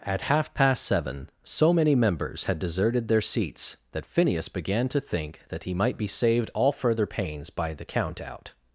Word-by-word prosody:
At 95 -1 -3
half 150 +2 +1
past 135 -2 +4
seven 70 +1 0
so 160 +3 +4
many 155 -4 +4
members 110 - 0
had - - -1
deserted 105 +8 0
their 110 -1 +4
seats, - - 0 0.2
that - - -6
Phineas - - +1
began 115 +6 -2
to 145 +2 0
think 80 - -6
that - - -8
he 90 - -4
might 100 - 0
be 105 - -3
saved 115 +3 +2
all 135 - +4
further 115 -6 0
pains 75 -9 -6
by 80 -2 -4
the 75 - -12
"count - - -3
out." - - -12
110 Hz, 190 wpm, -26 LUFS, 90-125 Hz, 0.2 s, past